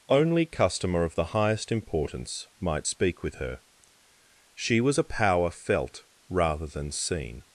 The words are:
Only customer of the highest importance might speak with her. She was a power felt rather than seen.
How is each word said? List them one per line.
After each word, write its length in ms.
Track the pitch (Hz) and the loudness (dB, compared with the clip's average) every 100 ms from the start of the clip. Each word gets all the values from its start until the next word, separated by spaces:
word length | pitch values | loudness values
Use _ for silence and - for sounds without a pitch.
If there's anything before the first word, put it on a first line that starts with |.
| - | 4
Only 360 | 135 160 170 | 4 4 2
customer 580 | 160 - 95 - 92 87 | 0 2 0 2 0 2
of 120 | 85 | 0
the 220 | - 85 | 0 -2
highest 380 | 110 107 107 - | 0 0 0 -2
importance 760 | 113 - 80 71 64 60 - - _ | -4 -2 -2 -2 -6 -10 -12 -14 _
might 280 | 90 76 | -2 -2
speak 380 | - - 95 85 | -4 0 -2 0
with 120 | 76 | -8
her. 260 | - 64 64 _ _ _ _ _ _ _ _ _ | -6 -10 -10 _ _ _ _ _ _ _ _ _
She 260 | - - 117 | -10 0 2
was 180 | 127 143 | 4 0
a 60 | |
power 480 | - - 104 90 87 | -2 0 2 4 2
felt 540 | - - 92 62 - _ _ _ | -2 -2 0 -2 -10 _ _ _
rather 380 | 90 82 76 78 | 0 2 0 -6
than 240 | 78 73 | -8 -8
seen. 520 | - - 87 60 62 - | -6 -4 -4 -6 -14 -18